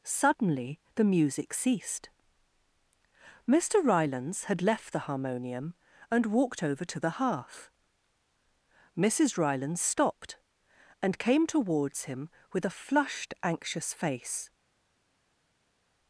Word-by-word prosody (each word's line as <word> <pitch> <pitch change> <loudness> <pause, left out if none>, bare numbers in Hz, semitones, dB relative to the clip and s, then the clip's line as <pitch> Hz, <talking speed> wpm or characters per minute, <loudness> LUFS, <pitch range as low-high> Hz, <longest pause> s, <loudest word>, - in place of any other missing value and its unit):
Suddenly 170 - +2 0.2
the 225 - +3
music 155 -8 +2
ceased. 250 -8 -1 1.4
Mister 345 - +5
Rylands 160 - +1
had 200 -4 -2
left 220 +3 +1
the 155 -2 -4
harmonium 130 +3 -5 0.3
and 235 0 +3
walked 245 -1 +1
over 150 +3 -2
to - - -7
the 165 +4 -2
hearth. 485 - -3 1.3
Missus 220 - +3
Rylands 145 +1 0
stopped, 295 - +1 0.6
and 190 -2 0
came 285 +8 +4
towards 165 - 0
him 135 +2 -9 0.2
with 190 +1 -2
a 195 - -2
flushed, 290 +1 -1
anxious 165 -2 -2
face. 135 -8 -4
180 Hz, 105 wpm, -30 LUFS, 145-240 Hz, 1.4 s, Mister